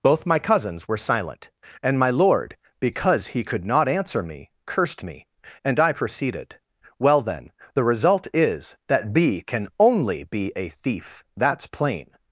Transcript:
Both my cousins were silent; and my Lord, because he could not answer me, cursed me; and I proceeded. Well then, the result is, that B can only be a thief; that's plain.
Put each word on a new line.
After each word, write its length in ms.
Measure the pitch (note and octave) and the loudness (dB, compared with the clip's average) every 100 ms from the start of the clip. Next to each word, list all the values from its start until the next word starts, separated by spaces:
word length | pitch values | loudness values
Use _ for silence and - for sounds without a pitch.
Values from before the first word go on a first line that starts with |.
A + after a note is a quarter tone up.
Both 220 | C3 D#3 | 4 2
my 140 | F3+ D#3+ | 2 -2
cousins 480 | - A3 G#2+ E2+ - | 2 0 0 -8 -4
were 100 | G#2+ | -4
silent; 540 | - A#2 E2+ A#1 - _ - - | 0 -2 -2 -10 -20 _ -20 -4
and 160 | C3 C3+ | -2 2
my 100 | B2+ | 2
Lord, 480 | B2+ F#3+ A2 A1+ - _ _ | 4 4 4 0 -14 _ _
because 480 | B2 - F#3+ C3+ - | -4 0 0 0 0
he 160 | B2 | -6
could 200 | G#2 A2 | -4 -6
not 240 | F#2 C3+ D3 | 0 0 2
answer 360 | F3 F#3+ A#2 | -2 -2 -4
me, 260 | E2 D2 - _ | -4 -10 -16 _
cursed 380 | - - F3+ - | -6 -2 -2 -4
me; 240 | F2+ C#2+ _ _ - - | -12 -12 _ _ -20 -6
and 160 | C#3 C3 | -2 2
I 140 | D#3+ | 2
proceeded. 680 | C#3+ A2 - C3+ E2 C2 - _ _ _ _ | 0 -6 -2 -4 -4 -12 -20 _ _ _ _
Well 220 | C3+ D3 | 4 4
then, 300 | G#2+ D#2 B1+ _ - | 0 -8 -12 _ -4
the 100 | - | 0
result 440 | A#2+ A#2 D3+ F#3+ - | 2 4 4 2 0
is, 460 | D#3+ D3 B2+ - - - | 0 2 0 -10 -18 -2
that 260 | C3+ G#2+ | -2 2
B 300 | B2+ E3 F2+ | 2 2 0
can 280 | - A#2 G#2 - | -4 -6 -6 2
only 460 | A3 A#3 A2+ D#2 D2 | 4 4 0 -4 -6
be 260 | G#2+ F#2+ - | -4 -4 -6
a 140 | F2+ | -10
thief; 540 | - C3+ G#2+ - - _ - | -6 -4 -4 -8 -20 _ -2
that's 300 | C3+ - - | -2 -2 -10
plain. 460 | - D3 F2+ - _ _ | -4 -4 -4 -10 _ _